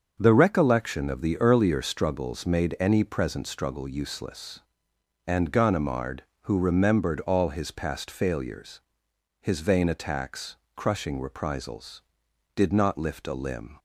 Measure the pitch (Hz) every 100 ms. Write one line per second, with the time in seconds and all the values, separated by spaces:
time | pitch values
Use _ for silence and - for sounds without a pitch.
0 | _ - 110 110 185 196 139 117 - -
1 | 69 65 82 80 117 123 98 69 - -
2 | 80 69 62 60 90 85 85 82 95 110
3 | 104 - 82 71 - - 71 69 67 69
4 | 69 - - - - - _ _ _ _
5 | _ _ - 90 82 117 113 87 71 64
6 | 64 67 _ _ - 98 90 90 101 110
7 | 90 76 - 92 87 78 73 - 76 67
8 | - - 95 78 64 50 - - _ _
9 | _ _ _ _ - 82 82 92 87 80
10 | - 71 67 - - - _ - 117 104
11 | 80 67 65 - 80 69 64 57 - -
12 | _ _ _ _ _ - 95 104 98 73
13 | 80 - - 67 67 60 58 73